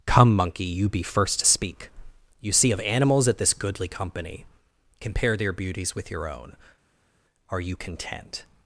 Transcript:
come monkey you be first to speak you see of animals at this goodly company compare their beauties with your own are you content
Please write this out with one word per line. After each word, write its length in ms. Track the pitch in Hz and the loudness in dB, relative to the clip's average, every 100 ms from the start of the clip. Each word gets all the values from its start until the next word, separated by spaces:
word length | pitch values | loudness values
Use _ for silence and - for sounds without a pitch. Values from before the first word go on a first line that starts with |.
come 300 | - - 120 | 4 6 8
monkey 300 | 101 90 - | 6 0 -2
you 240 | 92 90 101 | -6 -2 0
be 140 | 95 | -2
first 360 | 87 - 98 - | -2 0 0 2
to 80 | |
speak 440 | - - 98 - - - - - _ _ | 2 0 -2 -8 -18 -16 -16 -20 _ _
you 100 | 104 | 0
see 200 | - 131 | 4 4
of 80 | 101 | 2
animals 460 | 107 117 139 139 123 | 0 2 4 4 4
at 100 | 107 | 2
this 160 | 98 | 0
goodly 340 | - 98 101 90 | 0 -4 -4 -8
company 600 | - 92 90 87 - - _ _ _ _ _ | -6 -8 -6 -10 -14 -18 _ _ _ _ _
compare 380 | 117 95 123 107 | -4 0 0 2
their 160 | 101 | -2
beauties 400 | 92 92 92 90 | -2 -4 -4 -6
with 140 | - - | -6 -8
your 180 | 85 80 | -8 -8
own 280 | 64 60 - - _ _ _ _ _ _ _ _ | -10 -14 -20 -20 _ _ _ _ _ _ _ _
are 100 | 95 | -6
you 160 | 90 92 | -4 -6
content 680 | - 87 - - - - - _ | -8 -10 -10 -10 -10 -16 -16 _